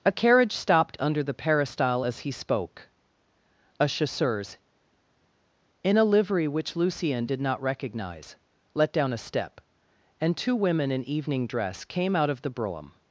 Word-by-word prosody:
A 195 - +5
carriage 235 +3 +6
stopped 160 0 +3
under 150 +2 +1
the 140 -1 -4
peristyle 135 -5 +1
as 120 -1 -3
he 140 - -5
spoke. - - -4 0.9
A 145 - +4
chasseurs, 120 -9 -2 1.3
in 195 +4 +4
a 220 - +7
livery 205 -6 +3
which 155 +3 -4
Lucien 165 -8 -1
did 135 +1 -3
not 135 -1 -1
recognize, 115 - -6 0.4
let 155 0 +2
down 140 -5 +1
a 115 - -4
step, - - -6 0.6
and 165 +2 +1
two 250 - 0
women 170 - +1
in 130 -1 -2
evening 140 -2 -3
dress 105 -5 -4
came 185 +1 -2
out 150 -4 +2
of 135 -3 -4
the 145 - -4
brougham. 90 - -7
145 Hz, 155 wpm, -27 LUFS, 125-170 Hz, 1.3 s, a